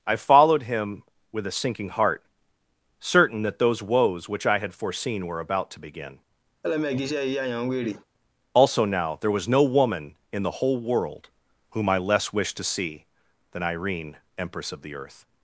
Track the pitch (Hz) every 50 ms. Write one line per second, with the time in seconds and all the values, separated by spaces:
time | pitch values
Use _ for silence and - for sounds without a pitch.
0 | _ - 107 110 - - 143 143 156 160 160 151 123 110 123 110 107 101 104 -
1 | _ _ _ _ _ _ - 110 98 98 - - - 131 110 - 101 92 - -
2 | 110 95 78 - _ _ _ _ _ _ _ _ _ _ _ _ _ _ _ _
3 | - - - 180 170 110 113 107 107 107 - _ 123 120 117 107 104 95 117 127
4 | 123 104 90 87 82 - 101 98 - 123 104 101 104 95 - _ 113 98 87 -
5 | - 131 113 101 92 85 85 82 85 80 95 95 90 _ - - 78 76 71 82
6 | 71 67 67 65 _ _ _ _ _ _ _ _ - 175 160 151 151 143 131 131
7 | 135 135 151 143 139 131 135 135 135 127 120 117 120 127 127 131 120 113 98 -
8 | _ _ _ _ _ _ _ _ _ _ _ 123 135 135 - - 110 101 98 90
9 | 85 80 78 - - 107 101 101 90 110 127 139 147 131 123 139 135 117 95 80
10 | 73 73 - _ _ _ - 101 98 87 - - 131 131 135 120 117 117 123 113
11 | 87 76 71 - - _ _ _ _ _ _ _ _ _ - 110 107 98 95 92
12 | 92 98 104 101 - - - 104 98 - - - 90 - - - 92 80 78 76
13 | _ _ _ _ _ _ _ _ _ _ _ 90 87 85 85 82 90 98 95 82
14 | 78 76 71 - _ _ _ - 92 87 - 90 - - - 71 69 78 71 71
15 | 67 69 - - _ _ _ _